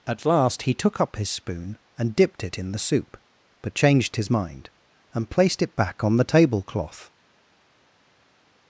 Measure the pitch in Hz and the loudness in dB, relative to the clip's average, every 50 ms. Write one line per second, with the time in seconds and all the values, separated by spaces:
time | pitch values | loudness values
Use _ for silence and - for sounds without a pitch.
0 | _ - 117 - - 147 170 156 131 123 - - - 131 127 - - 208 - - | _ -6 -8 -2 0 2 2 4 4 2 0 -2 -2 -2 -2 0 0 -2 0 0
1 | 170 - - - 104 - - - _ - 90 85 87 95 107 - _ _ _ - | -2 -2 -2 -6 -6 -6 -6 -8 _ -8 -8 -8 -8 -10 -12 -14 _ _ _ -4
2 | 117 117 107 - 185 175 _ - - 90 - - 92 92 98 110 - - 156 123 | -4 0 4 4 4 4 _ -10 -10 -10 -8 -8 -8 -6 -6 -4 -2 0 -2 -2
3 | - _ - - _ _ _ _ _ _ _ _ - - _ - - 143 143 135 | -2 _ -20 -20 _ _ _ _ _ _ _ _ -12 -8 _ 2 4 6 6 4
4 | 113 - - - 104 101 120 110 95 80 71 67 - - _ _ _ _ _ _ | 2 0 -4 -4 -2 0 0 -2 -2 -4 -10 -16 -20 -20 _ _ _ _ _ _
5 | _ _ - 117 113 - - - 185 185 - - 175 147 _ - 104 90 - - | _ _ -6 -6 -6 -2 2 2 2 2 2 -2 -4 -4 _ -2 -2 -2 -2 -2
6 | - 107 110 117 127 - - 160 165 139 117 98 95 - - 104 78 - - - | 0 2 2 2 2 4 6 4 4 4 2 -4 -4 -4 -6 -6 -6 -6 -12 -20
7 | - - _ _ _ _ _ _ _ _ _ _ _ _ _ _ _ _ _ _ | -20 -20 _ _ _ _ _ _ _ _ _ _ _ _ _ _ _ _ _ _
8 | _ _ _ _ _ _ _ _ _ _ _ _ _ | _ _ _ _ _ _ _ _ _ _ _ _ _